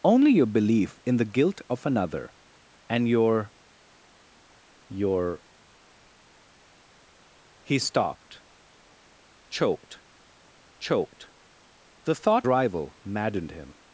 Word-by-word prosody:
Only 260 Hz, +10 st, +7 dB
your 175 Hz, -, +6 dB
belief 110 Hz, -1 st, +1 dB
in 125 Hz, 0 st, +2 dB
the 120 Hz, -, +2 dB
guilt 135 Hz, -, +1 dB
of 125 Hz, 0 st, -5 dB
another 115 Hz, -, -2 dB, 0.6 s
and 120 Hz, +1 st, +1 dB
your 115 Hz, -3 st, +2 dB, 1.4 s
your" 95 Hz, -3 st, -2 dB, 2.2 s
He -, -, 0 dB
stopped, -, -, -2 dB, 1.1 s
choked -, -, -3 dB, 0.8 s
choked. -, -, -3 dB, 0.7 s
The 160 Hz, -, +1 dB
thought 220 Hz, +7 st, +2 dB
rival 125 Hz, -8 st, 0 dB
maddened 100 Hz, -5 st, -4 dB
him. -, -, -17 dB
115 Hz, 85 wpm, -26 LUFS, 100-130 Hz, 2.2 s, Only